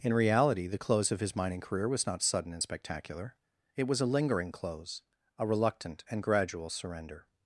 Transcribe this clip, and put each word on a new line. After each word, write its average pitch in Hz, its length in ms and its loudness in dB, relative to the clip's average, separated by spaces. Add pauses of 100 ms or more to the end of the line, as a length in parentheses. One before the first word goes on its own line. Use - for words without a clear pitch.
In 117 120 4
reality 113 500 6
the 95 140 -4
close 107 320 4
of 101 80 0
his 98 160 -2
mining 92 260 -2
career 98 260 -2
was 127 200 -2
not 90 160 -4
sudden 85 300 0
and 85 100 -6
spectacular; 82 720 -8 (400)
it 135 120 -2
was 131 120 0
a 135 60 2
lingering 123 460 0
close, 82 500 -8 (380)
a 110 80 0
reluctant 107 640 0
and 110 120 -4
gradual 92 480 0
surrender. 82 580 -10 (180)